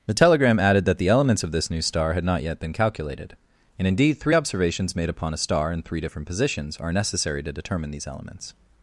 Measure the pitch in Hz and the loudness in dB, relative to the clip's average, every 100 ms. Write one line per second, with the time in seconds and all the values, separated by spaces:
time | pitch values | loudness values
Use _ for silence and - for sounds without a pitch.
0 | - 110 170 160 127 110 98 101 90 87 | -4 4 6 8 4 6 6 6 4 2
1 | 90 123 139 104 80 80 - 82 - 82 | 4 4 4 0 0 -2 -2 -4 -2 0
2 | 80 85 87 87 80 78 82 80 110 - | 0 0 0 -2 -2 -6 -8 0 -2 0
3 | 76 67 - - _ _ _ - 95 95 | -8 -10 -14 -18 _ _ _ -2 0 4
4 | 147 143 147 160 151 95 87 - 92 90 | 2 2 2 2 0 0 0 0 -4 -2
5 | 82 80 82 78 - 82 78 85 - 82 | -4 -4 -6 -6 -2 -2 0 -4 -6 -6
6 | 78 78 76 90 139 - 73 - 82 90 | -6 -8 -8 -2 -2 -2 -8 -8 -2 -2
7 | 104 85 - 71 78 73 - 92 73 71 | -2 -4 -4 -4 -6 -10 -6 -4 -4 -8
8 | 69 67 - 92 - _ _ _ | -10 -12 -14 -16 -18 _ _ _